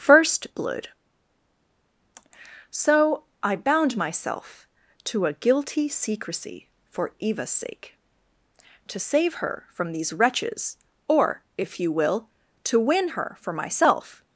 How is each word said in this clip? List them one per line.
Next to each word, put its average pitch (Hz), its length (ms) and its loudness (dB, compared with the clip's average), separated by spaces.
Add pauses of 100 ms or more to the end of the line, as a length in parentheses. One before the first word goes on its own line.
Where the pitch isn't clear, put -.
FIRST 320 460 6
BLOOD - 320 -6 (1800)
So 302 540 2 (180)
I 202 120 0
bound 285 400 0
myself - 720 -6 (360)
to 190 240 -2
a 147 60 -2
guilty 285 560 0
secrecy - 800 -6 (200)
for - 300 -6
Eva's 220 320 -4
sake, - 480 -6 (880)
to - 100 -10
save 320 380 2
her - 360 -8
from 170 200 -6
these 160 200 -4
wretches, - 680 -2 (300)
or - 360 2 (120)
if - 240 -8
you 170 120 0
will, 160 380 0 (340)
to 233 160 2
win 330 300 2
her - 320 -8
for 175 120 -8
myself. - 720 0 (120)